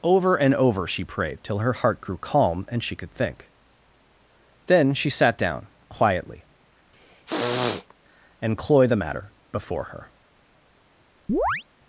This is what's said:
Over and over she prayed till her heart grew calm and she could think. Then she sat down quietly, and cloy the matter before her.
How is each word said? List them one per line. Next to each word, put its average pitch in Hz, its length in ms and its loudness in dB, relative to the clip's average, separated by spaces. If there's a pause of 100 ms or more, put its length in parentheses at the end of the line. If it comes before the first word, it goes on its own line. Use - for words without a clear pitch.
Over 185 320 4
and 135 200 4
over 101 320 2
she - 160 -6
prayed 82 400 -6
till 104 160 -4
her 120 140 -2
heart - 280 0
grew 92 160 -8
calm 95 520 0
and 120 140 -4
she - 120 -6
could - 160 -14
think. - 400 -8 (1120)
Then 147 280 4
she 139 160 -2
sat 123 280 2
down 85 300 -4 (220)
quietly, - 560 -2 (2000)
and 113 160 -2
cloy 135 280 4
the 120 100 2
matter 80 360 -6 (180)
before - 340 -6
her. - 260 -16 (1800)